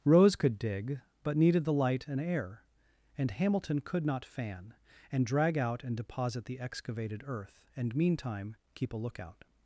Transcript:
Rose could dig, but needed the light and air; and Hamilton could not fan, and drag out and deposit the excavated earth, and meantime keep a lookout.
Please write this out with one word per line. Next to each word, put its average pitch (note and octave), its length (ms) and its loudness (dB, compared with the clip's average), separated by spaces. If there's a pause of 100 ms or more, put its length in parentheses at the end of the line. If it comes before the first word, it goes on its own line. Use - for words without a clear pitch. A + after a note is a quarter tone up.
Rose F3+ 320 8
could A#2+ 220 2
dig, A2 420 -4 (220)
but D3 160 -2
needed E3+ 260 6
the D3+ 100 0
light B2+ 340 0
and C#3 120 -4
air; C#3 440 -4 (560)
and C3+ 100 0
Hamilton E3 520 0
could F3 220 -4
not C#3 220 -2
fan, G#2 480 -10 (380)
and C3 160 2
drag D3+ 320 2
out A#2+ 240 -2
and A#2+ 120 -4
deposit A#2+ 500 -6
the B2+ 140 -10
excavated A2 680 -8
earth, A2 480 -10
and A#2+ 200 -2
meantime B2 600 -2 (180)
keep - 200 -6
a A#2 40 -8
lookout. A2 460 -10 (220)